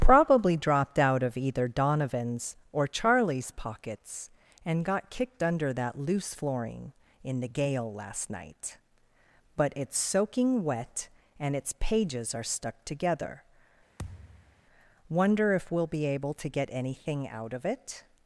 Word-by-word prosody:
Probably 260 - +8
dropped 145 -2 +2
out 130 -3 +6
of 125 -1 -1
either 130 -1 0
Donovan's 125 -2 0 0.2
or 145 0 +2
Charlie's 150 - +3
pockets 110 -1 -10 0.3
and 165 0 0
got 195 +2 -2
kicked 255 -5 -4
under 165 -4 +1
that 125 0 -3
loose 180 +7 -1
flooring 120 - -5 0.3
in 130 -1 -4
the 125 - -5
gale 130 -3 -1
last 105 -1 -6
night. - - -9 0.8
But 145 -2 +3
it's 135 -4 -3
soaking 220 +4 +3
wet 130 -6 -3 0.3
and 140 -1 -1
its 135 - -2
pages 170 - 0
are 115 - -5
stuck 115 +1 -4
together. 165 +2 -3 1.6
Wonder 200 +4 +4
if 180 - -1
we'll 170 0 +1
be 155 -1 -3
able 140 +1 -1
to 155 0 -7
get 140 0 -1
anything 130 +2 -4
out 110 +2 -9
of 125 - -8
it?" 220 +8 -5
140 Hz, 140 wpm, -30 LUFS, 125-170 Hz, 1.6 s, Probably